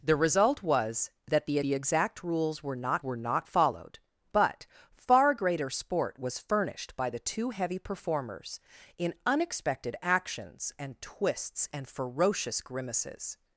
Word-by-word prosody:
The 155 +2 +5
result 195 - +5
was 115 -9 +1 0.2
that 150 -1 +3
the 145 -1 +1
the 140 0 +1
exact 160 +9 +1
rules 160 -2 -1
were 140 -2 -5
not 125 +2 -1
were 130 -3 -5
not 115 0 -1
followed - - +2 0.3
but - - +3 0.2
far 270 +3 +6
greater 175 - 0
sport 150 +1 -2
was 125 -1 -4
furnished 210 -2 -2
by 130 -1 -1
the 120 - -6
two 230 - -2
heavy 185 -5 -3
performers 155 - -5 0.4
in 170 0 -2
unexpected 305 +8 0
actions 180 +1 -1
and 135 -5 -10
twists - - -2
and 135 -3 -8
ferocious 135 - 0
grimaces. 125 -2 -4
155 Hz, 140 wpm, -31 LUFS, 130-185 Hz, 0.4 s, far